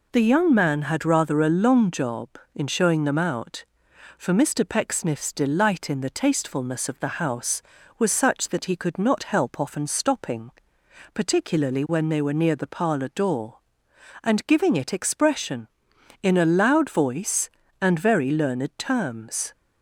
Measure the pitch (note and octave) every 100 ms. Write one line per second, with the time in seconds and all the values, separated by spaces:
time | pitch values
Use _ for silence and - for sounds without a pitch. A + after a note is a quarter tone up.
0 | _ B3 A3 C#4+ F4+ A3 E3+ D3 C#3+ D#3
1 | D#3+ D#3+ D#3 D3+ D#3 E3+ A3+ B3+ G3+ -
2 | B2+ A2+ A#2+ - _ - C#3 - F3+ D#3+
3 | D3 D3 F3 A#2+ - - - _ _ _
4 | - - - F#3 D4+ - A3 A3 - -
5 | E3+ D3 - - C#3 D#3+ G#3+ F3+ - C#3
6 | C3+ - C#4+ C4+ - D3 B2+ B2 - -
7 | C#3 - D#3+ A#2+ - - _ - - _
8 | A3 - C4 - - F3 - F3+ F3 E3+
9 | G#3+ - - G3 B2+ - C#3+ - D3 -
10 | - C4 - A2+ A#2 _ _ _ _ -
11 | - - G3 F4 - E3 C#3 C3 D3+ E3
12 | D#3 D#3 C#3+ D3+ E3 D#3 - - E3+ D3
13 | C3 - G3 C3+ A2 - _ _ _ _
14 | - - A#3 G#3+ - D#4 F#4 E3+ B2+ F#3+
15 | - - G3+ - - B2 A2 _ _ _
16 | _ - F#3+ F3+ E3 F3 A3 D4+ D4 -
17 | C3+ C3 G#3+ - - _ _ _ F#3+ E3
18 | G#3+ G#3 C3 D3+ D3 B2 C#3 - - B3+
19 | D#3 A2+ A2 - - _ _ _